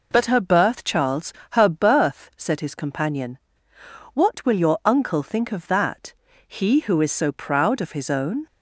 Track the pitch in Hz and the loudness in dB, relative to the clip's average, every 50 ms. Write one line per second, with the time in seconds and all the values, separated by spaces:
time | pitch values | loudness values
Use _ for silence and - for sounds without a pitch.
0 | _ _ - 240 - 233 247 247 190 - 185 170 180 220 - - - - - 175 | _ _ 0 0 2 2 0 0 2 4 4 4 4 2 0 -4 -8 -4 -2 0
1 | 139 131 135 151 165 - - - - _ - 233 214 196 160 _ 202 208 254 294 | 0 0 -2 -4 -6 -10 -18 -18 -20 _ 2 4 4 4 4 _ 2 4 4 4
2 | 208 139 - - - - _ _ - - 156 151 - 143 - - 156 143 - - | 2 0 -2 -8 -20 -20 _ _ -4 -4 -4 -4 -4 -10 -8 -6 -8 -6 -4 -4
3 | 156 156 147 139 127 123 127 - _ _ _ _ _ _ _ - - - - - | -4 -4 -2 -4 -6 -8 -10 -16 _ _ _ _ _ _ _ -20 -20 -20 -20 -20
4 | - - _ 262 339 440 - - - 254 226 185 165 156 160 - _ 208 240 285 | -20 -8 _ 0 0 0 0 -2 -2 0 2 2 2 2 2 2 _ 2 2 2
5 | 254 - - 151 143 - - 226 233 - 214 180 - - 185 202 190 135 - _ | 0 0 -4 -4 -4 -4 -4 -4 -4 -4 -6 -8 -4 -2 -2 0 0 -2 -4 _
6 | - - _ _ _ _ _ _ _ _ - - 190 196 254 302 - - 185 156 | -18 -20 _ _ _ _ _ _ _ _ -8 -4 0 2 2 0 2 0 0 0
7 | 156 147 - - 165 147 - - - - 147 139 151 202 175 170 165 - - 147 | 0 0 -2 -2 -4 -4 -4 -6 -6 -2 0 0 2 0 0 -2 -6 -8 -6 -8
8 | 131 - 143 135 135 156 220 285 311 _ _ _ | -4 -4 -4 -2 -2 -4 -4 -6 -8 _ _ _